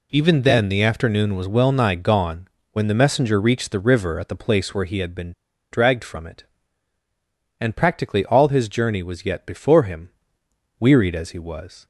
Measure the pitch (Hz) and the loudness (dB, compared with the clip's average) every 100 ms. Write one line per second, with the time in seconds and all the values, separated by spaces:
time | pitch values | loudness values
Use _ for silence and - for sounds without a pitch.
0 | _ 143 160 156 127 120 101 98 110 110 | _ 0 2 4 4 2 2 0 0 0
1 | 123 104 104 95 92 110 131 135 113 87 | 0 0 0 -2 -2 0 2 2 0 0
2 | 90 107 85 82 92 _ _ 107 107 107 | 0 0 0 -6 -16 _ _ -4 -2 2
3 | 143 - 117 104 110 127 - 101 104 127 | 2 2 0 2 2 0 -4 -2 2 2
4 | 90 82 90 98 - 104 - 101 87 98 | 0 -6 -8 -8 -2 -2 -2 -6 -6 -6
5 | 87 87 87 87 _ _ _ - 120 127 | -6 -8 -12 -14 _ _ _ 0 2 0
6 | - 80 82 - _ _ _ _ _ _ | -6 -14 -14 -18 _ _ _ _ _ _
7 | _ _ _ _ _ _ 117 - 175 - | _ _ _ _ _ _ -8 0 -2 -2
8 | 127 101 95 120 147 139 110 117 117 101 | -4 -2 2 4 4 2 -2 -2 -2 -4
9 | 87 87 98 87 - 92 - 165 104 82 | -8 -8 -8 -8 -10 -6 4 4 4 -8
10 | 90 _ _ _ _ _ _ _ 117 143 | -16 _ _ _ _ _ _ _ 4 4
11 | 92 85 82 90 82 82 87 - | 4 -2 -8 -12 -12 -12 -14 -20